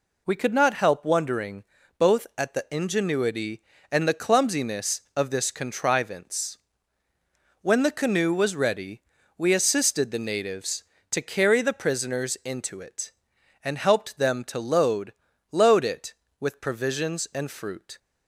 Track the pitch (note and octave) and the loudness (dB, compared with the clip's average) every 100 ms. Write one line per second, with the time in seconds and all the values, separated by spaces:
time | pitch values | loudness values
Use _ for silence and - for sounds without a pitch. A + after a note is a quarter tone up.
0 | _ _ - F#3+ A#3+ A#3+ C#4 G#3+ F3+ C#3+ | _ _ -4 0 0 4 2 4 2 2
1 | D3+ E3 D3 A#2+ G2+ G2+ - _ _ _ | 2 2 2 -4 -4 -10 -16 _ _ _
2 | E3+ A3+ - - C3+ - - D3+ F3 G3+ | 4 4 -2 -8 -4 -6 -6 -6 -2 -2
3 | F#3+ C#3+ A#2+ A2 G#2+ A2 _ _ _ D3 | 0 0 0 -2 -6 -8 _ _ _ 0
4 | D#3+ D#3+ - A#3 C4 D#3+ A#2+ G#2 - - | 0 -2 2 4 4 -2 -4 -4 -4 -6
5 | _ - C#3 C3 - - B2+ A2 C3+ B2+ | _ -4 -2 -2 -2 -6 -10 -4 0 0
6 | A2 F2+ - - - - _ _ _ _ | 0 -10 -10 -8 -8 -12 _ _ _ _
7 | _ _ _ _ _ _ F#3 A#3 C#4+ C#4+ | _ _ _ _ _ _ 2 4 4 0
8 | C4 F#3 E3 F3 G#3 E3 B2+ G2+ F#2+ G#2+ | 0 2 2 2 0 2 -2 -2 -8 -14
9 | _ _ _ - F3 F#3 - C#4+ C#4 - | _ _ _ -2 2 2 2 2 0 0
10 | B2+ A2+ A2 G#2 G2 F#2+ - - _ _ | -2 -2 -2 -4 -4 -8 -8 -8 _ _
11 | _ - - - G3 A#3 A#3 - D#3+ C3 | _ -6 -4 0 4 4 2 -2 -2 -2
12 | B2+ B2+ B2+ - C3 C3 - F#2+ F2+ - | -2 -4 -4 -6 -6 -6 -8 -12 -12 -12
13 | - _ _ _ _ _ C#3 C#3 F#3+ G#3+ | -12 _ _ _ _ _ -8 -2 2 2
14 | - - C3 B2 A#2+ B2 A#2 D#3+ C#3 G#2+ | 2 -2 0 0 -6 -8 0 2 2 0
15 | G2+ _ _ _ _ D#3+ A3+ G#3 B2 E2+ | -6 _ _ _ _ 4 6 6 2 -6
16 | - _ _ _ C#3+ - C#3+ A#2 C3 C3+ | -12 _ _ _ -8 -4 -8 -4 -4 -4
17 | D#3+ E3 - C#3 C3+ - G#2+ F2 - - | -6 -6 -6 -8 -8 -8 -10 -10 -16 -20
18 | _ _ | _ _